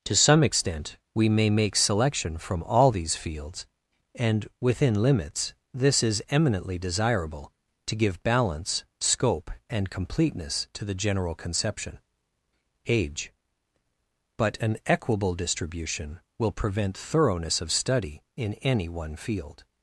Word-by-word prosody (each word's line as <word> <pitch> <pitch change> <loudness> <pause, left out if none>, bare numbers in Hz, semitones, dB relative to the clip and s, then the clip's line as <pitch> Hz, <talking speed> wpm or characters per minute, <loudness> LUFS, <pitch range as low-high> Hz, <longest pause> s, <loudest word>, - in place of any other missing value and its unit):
To 105 - -1
some 150 +9 +9
extent 80 - 0 0.2
we 110 0 +3
may 110 0 +4
make 105 -2 +2
selection 105 - +3
from 85 0 -6
all 135 +9 +6
these 85 -8 -1
fields, 85 +4 -9 0.5
and 110 -1 0
within 125 -3 +2
limits 125 - +1 0.2
this 135 -1 +4
is 110 -1 +1
eminently 105 - +1
desirable 90 - -2 0.4
to - - -2
give 105 -6 -1
balance, 115 -8 0 0.2
scope - - +2 0.2
and 95 -2 -3
completeness 90 - -2
to - - -8
the 100 -1 -5
general 95 -4 -2
conception; 85 0 -4 0.9
age 90 -11 -1 1.0
but - - 0
an 110 -1 -1
equable 110 - +1
distribution 85 -2 -5 0.2
will 110 -3 0
prevent 100 -3 -3
thoroughness 95 - +1
of 80 -3 -6
study 80 - 0
in 105 -1 -4
any 120 - -1
one 80 -2 -9
field. 95 -7 -8
100 Hz, 125 wpm, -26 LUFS, 85-115 Hz, 1.0 s, some